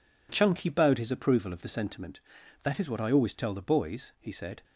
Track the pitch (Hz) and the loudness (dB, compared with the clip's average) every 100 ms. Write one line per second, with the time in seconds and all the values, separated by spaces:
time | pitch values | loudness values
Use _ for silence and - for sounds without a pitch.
0 | _ _ _ - 208 175 170 143 151 117 | _ _ _ 2 4 4 0 4 4 4
1 | 117 127 - 123 98 87 110 - 104 - | 0 -2 2 2 2 -8 -8 -6 -6 -6
2 | 90 - _ - - _ 143 139 156 113 | -12 -12 _ -20 -20 _ -6 -4 -4 -2
3 | 110 139 113 - 113 98 92 151 80 113 | 2 4 2 -2 -4 -4 0 0 0 -8
4 | - _ - - 87 110 _ | -12 _ -12 -10 -10 -12 _